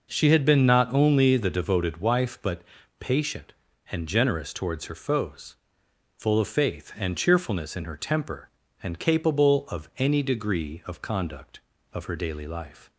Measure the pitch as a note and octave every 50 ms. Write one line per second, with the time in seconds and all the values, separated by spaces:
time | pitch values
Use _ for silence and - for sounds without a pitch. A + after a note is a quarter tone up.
0 | _ _ - - D#3 D3 D#3 D#3 C3+ C#3+ D3 C#3+ C3 B2+ B2 B2 B2 A#2+ A#2+ C#3
1 | D3 D3+ D3 C#3 C3+ C3 C3 B2 A2 F#2 D2+ F#2 E2 G2 F#2+ F2+ E2+ E2+ D#2+ E2
2 | F#2+ A2 A#2+ B2+ B2+ B2 - - - G2 F2 - - _ - - _ _ _ _
3 | - - B2+ D3+ D3 - - - C#2+ - _ _ _ _ _ _ _ - - F2
4 | E2 D2 F2 A2 B2+ B2+ F2 D#2+ D2 - - - F#2+ F2 E2 D#2 - - - -
5 | - - D3 D3 G2 D#2 D2+ - - - - _ _ _ _ _ _ _ _ _
6 | _ _ _ _ - A2+ G#2+ A2 G#2 - - D3+ D3 B2 D#2+ D#2 - - - -
7 | G2 F#2 F2 - - F3 F3+ F3+ - - G2+ F2 D#2 - - F#2 D#2+ E2 D2+ -
8 | - - D3+ D#3 C#3+ - D2+ - - _ _ _ _ _ _ _ - F#2 E2+ -
9 | - E3 D#3+ D#3 D#3+ E3 D3 C#3 D3 C#3+ C#3+ C#3 C#3+ - F2+ E2 D#2+ - _ -
10 | C3 C#3+ D3 D3 C#3 C3 B2+ A2+ G#2 G#2 G2 E2+ D#2+ D2 D#2 F2 _ - E2+ -
11 | - - A2 G2 F2+ D#2 D2+ C#2 C2 _ - - _ _ _ _ _ _ - F2
12 | E2 - F2 D2+ F2 E2 D2+ D2+ D2+ D2+ E2 E2+ D#2+ D2 - - - _ _